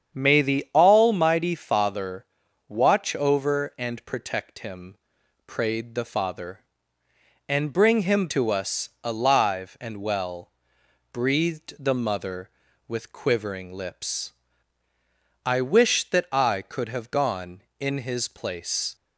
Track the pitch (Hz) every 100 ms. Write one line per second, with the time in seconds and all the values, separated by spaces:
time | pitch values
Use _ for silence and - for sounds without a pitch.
0 | _ 131 139 147 135 139 - 156 180 214
1 | 226 202 160 165 175 165 - 107 104 101
2 | 95 92 _ _ _ _ _ 107 135 202
3 | - - 143 143 139 143 143 - 123 120
4 | - 120 - 110 - - 107 92 90 104
5 | _ _ _ _ _ - 113 113 117 117
6 | 117 110 95 90 90 95 _ _ _ _
7 | _ _ _ _ - 143 151 151 214 226
8 | 180 202 175 143 113 98 95 - - _
9 | 120 113 127 135 107 95 92 - 117 104
10 | 104 101 90 87 - _ _ _ _ _
11 | _ 120 127 143 170 156 - - 135 127
12 | 113 101 95 92 95 _ _ _ - 113
13 | - - 139 117 104 95 92 92 92 -
14 | - - - _ _ _ _ _ _ _
15 | _ _ _ _ 127 127 131 202 240 -
16 | - 180 - 135 123 98 - - 113 120
17 | 113 143 135 95 90 92 _ _ 139 139
18 | 120 123 - - 104 90 - - - -
19 | _